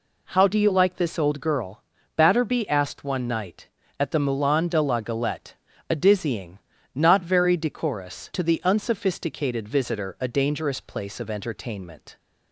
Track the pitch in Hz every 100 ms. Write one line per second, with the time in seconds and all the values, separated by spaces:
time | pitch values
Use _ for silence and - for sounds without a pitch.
0 | _ _ - 185 190 208 208 185 185 -
1 | 170 - 147 143 160 143 95 104 _ _
2 | _ - 160 208 226 247 226 147 143 -
3 | 139 131 123 117 98 - - _ _ _
4 | 143 151 139 139 143 156 170 165 147 117
5 | 110 113 117 87 - _ _ _ _ 147
6 | 180 202 156 110 87 98 _ _ _ -
7 | 165 190 165 185 180 175 151 - 156 107
8 | 92 - - - 165 165 180 208 - 214
9 | 196 - 160 - 139 117 104 139 127 107
10 | 98 - 127 139 139 151 156 131 - -
11 | 101 - 107 104 117 107 120 101 87 78
12 | - - _ _ _